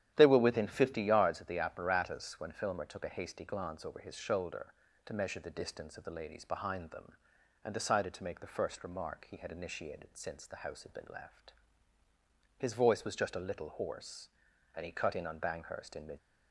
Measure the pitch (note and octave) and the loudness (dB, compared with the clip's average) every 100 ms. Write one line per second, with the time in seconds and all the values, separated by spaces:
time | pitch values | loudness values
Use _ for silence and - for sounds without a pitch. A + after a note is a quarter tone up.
0 | _ - D3 C3 A#2+ A#2 G#2 - C3+ - | _ 10 12 12 8 6 0 2 2 4
1 | G#2 G#2+ F2+ E2 F2 F2 E2+ - F2+ F#2 | 6 6 6 2 -6 -2 -2 -2 2 2
2 | F2+ D2 - - E2 - G#2 F2+ D2+ G2 | 0 -6 -10 -10 -10 -4 -4 -4 -8 -8
3 | D#2 - F2 - - G#2 F2 D#2+ - - | -8 -6 -8 -8 -8 -4 -4 -6 -10 -10
4 | - - - G2+ F2 - - _ _ _ | -12 -10 0 0 0 -8 -12 _ _ _
5 | - A2 F#2+ F#2 E2+ D#2+ E2+ - D2+ - | -8 -4 -4 -4 -8 -6 -6 -8 -12 -12
6 | F2+ E2 D#2 D#2+ - E2+ G2+ F#2+ E2 - | -10 -8 -10 -12 -8 -4 -4 -6 -8 -14
7 | - - _ _ _ _ - A2+ - G#2+ | -16 -20 _ _ _ _ -6 -4 4 4
8 | F#2+ - F#2 E2+ - - F#2 - F2+ F2+ | 4 -4 -8 -8 -8 -2 -2 -2 -10 -6
9 | D#2+ - - G2+ F2 E2+ F2 - D#2 D2 | -6 -8 -14 -12 -10 -8 -8 -8 -10 -12
10 | - - - C#2+ - - - - - - | -16 -12 -10 -10 -14 -10 -10 -10 -14 -14
11 | G1+ - - - - _ _ _ _ _ | -12 -14 -16 -20 -20 _ _ _ _ _
12 | _ _ _ _ _ _ B2+ A2 A#2+ G2+ | _ _ _ _ _ _ -4 6 6 6
13 | G#2+ - F#2+ F#2 F#2 G2 D2+ - F2+ A#1 | 0 -2 -2 -2 -4 -6 -8 -6 -6 -6
14 | - - - _ _ _ _ E2 E2+ - | -12 -16 -18 _ _ _ _ -10 -10 0
15 | G#2 F#2+ E2+ D#2+ E2+ E2 - - - D#2+ | 0 0 -6 -4 -4 -4 -8 -10 -10 -12
16 | D2+ C#2+ _ _ _ | -10 -12 _ _ _